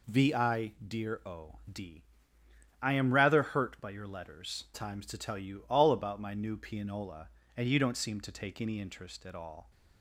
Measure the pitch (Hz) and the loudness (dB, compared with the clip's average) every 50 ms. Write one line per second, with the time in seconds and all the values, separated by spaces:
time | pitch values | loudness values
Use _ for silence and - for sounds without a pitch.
0 | _ - 104 131 135 143 143 120 120 120 117 113 113 110 - - 110 95 110 113 | _ 2 4 4 4 6 4 4 2 2 2 0 -2 -6 -8 -12 -10 -6 -4 -4
1 | 110 110 110 - - 98 87 82 80 78 - - - - 95 - 98 85 80 78 | -2 -4 -4 -6 -8 -12 -12 -12 -12 -14 -18 -18 -18 -14 -12 -12 -12 -12 -14 -18
2 | _ _ _ _ _ _ _ _ _ _ - - - _ _ _ 123 131 139 139 | _ _ _ _ _ _ _ _ _ _ -20 -20 -20 _ _ _ 0 2 2 4
3 | 131 127 123 139 139 143 151 151 131 - - 147 127 110 - - - 104 98 101 | 4 6 8 8 8 10 8 6 6 4 2 0 0 0 -4 -10 -10 -10 -8 -8
4 | 104 101 98 92 85 - 73 78 90 - - - - _ - - 113 104 101 101 | -10 -10 -10 -10 -12 -12 -16 -14 -12 -10 -10 -10 -12 _ -10 -8 -8 -6 -6 -8
5 | - - - 104 - - 110 98 95 95 98 98 - - 123 143 151 160 131 104 | -8 -10 -10 -8 -6 -6 -6 -6 -6 -8 -8 -10 -6 0 4 6 8 8 6 4
6 | 104 101 101 104 104 101 101 104 104 110 110 101 - - 113 104 101 101 101 104 | 0 -6 -6 -6 -6 -6 -4 -4 -2 -4 -4 -6 -8 -8 -8 -6 -6 -6 -6 -6
7 | 101 92 80 78 80 - - _ _ _ _ - 120 123 135 147 135 123 120 - | -6 -8 -10 -14 -16 -18 -20 _ _ _ _ -2 0 2 4 4 4 2 0 -2
8 | - 120 107 104 101 - - - 110 98 92 - 117 110 110 104 101 92 - - | -4 -4 -6 -6 -8 -10 -10 -8 -8 -8 -6 -6 -4 -4 -4 -4 -6 -8 -10 -14
9 | 92 87 - - - 92 90 87 82 80 78 82 - - _ _ _ _ _ _ | -14 -14 -14 -16 -16 -14 -12 -12 -12 -12 -14 -16 -18 -20 _ _ _ _ _ _